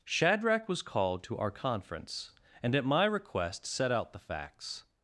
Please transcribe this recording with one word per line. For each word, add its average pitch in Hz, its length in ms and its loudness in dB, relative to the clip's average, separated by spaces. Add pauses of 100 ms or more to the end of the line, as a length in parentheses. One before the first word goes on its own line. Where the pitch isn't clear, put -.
Shadrach 220 640 2
was 180 140 -2
called 92 440 0
to 113 140 -6
our 104 140 0
conference, - 800 -6 (300)
and 123 100 2
at 135 120 2
my 147 180 4
request 104 640 -2
set 127 260 0
out 107 220 0
the 101 60 -12
facts. - 680 -10 (180)